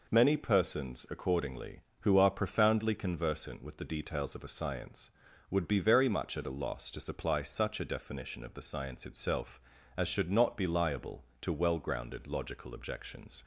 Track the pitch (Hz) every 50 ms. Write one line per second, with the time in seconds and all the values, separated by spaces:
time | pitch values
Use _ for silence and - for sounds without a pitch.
0 | _ _ 104 110 120 139 156 147 - - 107 95 85 - - 78 67 64 64 -
1 | - - - - - 95 90 85 - 67 64 60 53 52 50 - _ _ _ _
2 | - 107 95 95 95 95 - - 104 - - - 107 107 110 110 110 110 107 -
3 | - 92 87 76 85 78 76 - - - 60 52 - 73 73 - 78 - 82 76
4 | 73 - 78 73 71 65 - - - 73 - - 80 73 67 62 53 - - -
5 | - - _ _ - - - - _ _ - 98 85 - 104 98 90 107 117 127
6 | 139 127 101 78 - - - 78 65 67 67 69 67 57 50 - - - - -
7 | - - 78 - - 82 78 76 73 - - - 107 104 - - 82 - 71 65
8 | - - 71 67 65 - - - 58 57 - - 69 - - 71 67 67 62 -
9 | - 64 57 - - 90 80 65 58 - - - _ - - - - - - -
10 | 90 - - - 90 85 98 110 120 - - - 95 85 85 85 85 78 71 65
11 | - 53 50 - - _ _ _ - - 80 73 85 85 85 80 - 78 67 60
12 | 60 58 62 60 - 71 73 69 64 64 65 - - 64 60 57 - - 64 55
13 | - - - - - - - - -